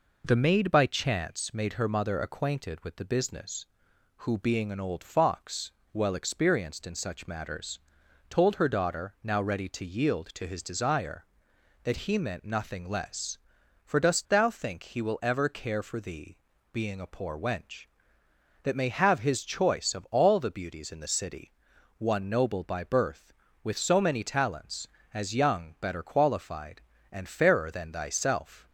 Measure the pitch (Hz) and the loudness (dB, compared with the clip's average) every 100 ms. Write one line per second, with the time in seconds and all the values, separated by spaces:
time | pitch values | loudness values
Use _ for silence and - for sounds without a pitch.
0 | _ _ - 120 143 196 185 151 135 - | _ _ 2 4 6 4 6 6 4 2
1 | 143 101 82 - - 110 107 - 113 107 | 0 -2 -4 -8 -8 -4 -4 0 0 2
2 | 104 92 90 - 139 143 - 82 87 - | 0 -2 -2 -2 -2 -2 -6 -8 -10 -10
3 | 95 120 127 - - - - _ _ _ | -2 -2 -2 -8 -10 -12 -14 _ _ _
4 | _ _ - 110 117 117 107 98 95 87 | _ _ -2 0 2 0 -2 -4 -4 -6
5 | - - 156 - - - - _ _ 107 | 0 2 4 0 -8 -10 -10 _ _ 0
6 | 104 90 - - 165 151 80 - - 85 | 0 0 -4 0 2 2 -2 -10 -10 -8
7 | 98 90 - 82 76 76 - - _ _ | -8 -8 -10 -8 -8 -8 -10 -14 _ _
8 | _ _ _ - 185 202 151 110 87 82 | _ _ _ 4 4 4 2 2 0 -2
9 | 95 _ 110 104 101 98 95 - 90 98 | -10 _ -2 0 0 -2 -4 -8 -8 -2
10 | 147 90 80 - 90 90 - 87 123 151 | 0 0 -6 -10 -8 -8 -8 -2 0 0
11 | 85 - _ _ _ _ _ _ - 120 | -2 -10 _ _ _ _ _ _ -4 -2
12 | - 208 131 90 104 110 - 98 90 101 | 0 0 -2 -4 -4 -4 -4 -10 -4 -4
13 | - - - - _ _ _ _ _ 147 | -4 -8 -8 -10 _ _ _ _ _ 4
14 | 165 175 - 208 233 - 117 85 - 123 | 4 2 4 4 4 0 -8 -8 -6 -4
15 | 110 110 120 127 143 - 123 107 - 117 | -2 0 0 2 0 -2 -4 -2 -2 -8
16 | 95 78 - - _ _ _ 113 110 95 | -6 -10 -12 -18 _ _ _ -4 -4 -6
17 | 90 - 90 78 110 98 - - - _ | -10 -8 -8 -4 -2 -4 -8 -18 -18 _
18 | _ _ _ _ _ _ - 127 127 117 | _ _ _ _ _ _ -2 0 -2 4
19 | 196 160 135 127 - - 185 85 - 95 | 4 4 2 0 -4 0 2 2 -2 -6
20 | - 120 180 208 120 95 85 78 76 80 | -2 4 6 6 0 -6 -10 -10 -12 -12
21 | 76 - 92 76 - _ _ _ _ _ | -4 -4 -4 -10 -16 _ _ _ _ _
22 | 113 104 98 113 127 95 85 90 90 127 | 0 0 0 0 2 0 -4 -6 2 2
23 | 87 - _ _ _ _ 110 - - 180 | 2 -4 _ _ _ _ -6 -4 4 4
24 | 185 127 - 139 127 78 - - - _ | 4 0 -2 0 0 -2 -10 -12 -12 _
25 | _ 107 98 113 143 92 80 80 98 87 | _ -6 -2 2 2 2 -6 -6 -6 -6
26 | - 143 151 107 - 78 76 - _ _ | -2 4 4 2 -4 -10 -10 -18 _ _
27 | _ 98 90 - 170 143 80 90 82 82 | _ -12 -12 4 4 4 0 -8 -8 -6
28 | 73 - 135 113 - - - | -6 -2 0 0 -4 -20 -20